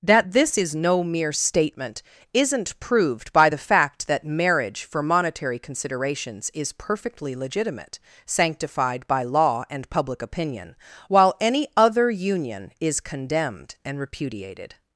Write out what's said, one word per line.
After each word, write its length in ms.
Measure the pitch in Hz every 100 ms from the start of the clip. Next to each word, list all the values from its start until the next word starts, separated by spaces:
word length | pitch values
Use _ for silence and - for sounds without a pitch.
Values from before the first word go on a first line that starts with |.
That 280 | 175 220 190
this 260 | 220 311 -
is 180 | 175
no 280 | 151 175 180
mere 280 | 175 165 156
statement 680 | 147 - 180 156 - 127 107 _ - _
isn't 460 | 240 269 269 180 -
proved 520 | - 240 165 113 -
by 180 | 165 156
the 100 | 147
fact 500 | - 196 143 _ -
that 180 | 143
marriage 600 | 151 156 175 165 107 -
for 180 | - 156
monetary 560 | 151 175 175 - 143 120
considerations 920 | - 131 131 127 139 143 127 101 -
is 180 | 156 143
perfectly 640 | - - 208 240 - 147
legitimate, 640 | 127 135 196 226 123 - - _ -
sanctified 840 | - - 170 151 151 - 127 127 -
by 160 | 135
law 420 | 123 143 156 117 123
and 200 | 143 123
public 340 | 175 135 127
opinion, 540 | 113 - 160 113 87 - - - -
while 260 | 190 190 -
any 280 | 220 277 302 -
other 340 | 226 220 240
union 600 | 202 190 190 131 101 95 _
is 220 | 160 147
condemned 760 | - 143 131 156 151 92 - -
and 140 | 135 139
repudiated. 760 | 139 - 139 107 95 95 92 - _